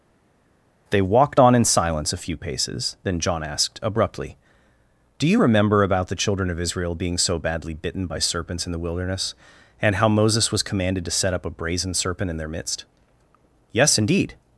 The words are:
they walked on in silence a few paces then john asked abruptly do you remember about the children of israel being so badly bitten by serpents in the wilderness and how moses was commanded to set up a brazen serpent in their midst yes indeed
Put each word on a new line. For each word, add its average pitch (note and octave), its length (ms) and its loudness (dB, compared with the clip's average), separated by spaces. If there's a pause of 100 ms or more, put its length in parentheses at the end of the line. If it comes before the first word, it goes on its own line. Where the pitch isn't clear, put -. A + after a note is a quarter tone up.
(920)
they G2+ 100 4
walked A#2+ 400 4
on B2 160 8
in A#2+ 100 4
silence E2 480 0
a F#2+ 40 -6
few E2 200 -6
paces - 680 -6
then F2+ 160 -2
john E2 240 -2
asked - 380 -4
abruptly G2 560 -4 (800)
do C#3+ 100 0
you G#3 120 4
remember G#2+ 440 4
about F#2 280 2
the G2 60 -4
children F#2 340 0
of E2 100 -4
israel F2 340 -4
being F2 240 -4
so E2+ 220 0
badly E2 340 -4
bitten F2+ 320 -6
by D2+ 140 -6
serpents E2+ 460 -4
in F2 80 -6
the E2 100 -6
wilderness F2+ 500 -4 (480)
and G#2 140 2
how A2 140 4
moses G#2+ 420 2
was G#2+ 100 -2
commanded F#2 440 -2
to E2+ 60 -6
set F#2 220 -2
up F2 120 -6
a E2+ 40 -4
brazen F2 440 -4
serpent F#2 360 -4
in E2 60 -6
their D#2 140 -8
midst - 340 -8 (880)
yes C#3 260 4
indeed C#3 360 2 (240)